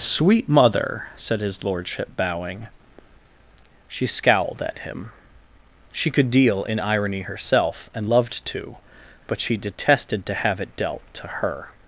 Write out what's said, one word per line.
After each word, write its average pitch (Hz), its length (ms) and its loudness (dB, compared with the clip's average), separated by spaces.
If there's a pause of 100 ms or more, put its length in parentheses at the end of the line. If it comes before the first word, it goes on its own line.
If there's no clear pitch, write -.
"Sweet 196 460 4
mother!" 127 540 4 (120)
said - 260 -2
his 101 220 -4
lordship, 92 540 -4
bowing. 92 500 -4 (1200)
She - 200 -4
scowled - 580 2
at - 140 -8
him. - 320 -10 (800)
She - 180 -2
could 131 220 2
deal 120 320 4
in 110 160 -2
irony 101 420 -2
herself 98 720 0
and 107 180 -4
loved 120 360 2
to - 320 -8 (500)
but 104 140 -4
she 113 160 0
detested 101 680 0
to 101 100 -4
have 98 260 -2
it - 160 -8
dealt 82 260 -4 (120)
to - 120 -10
her. 73 460 -6 (140)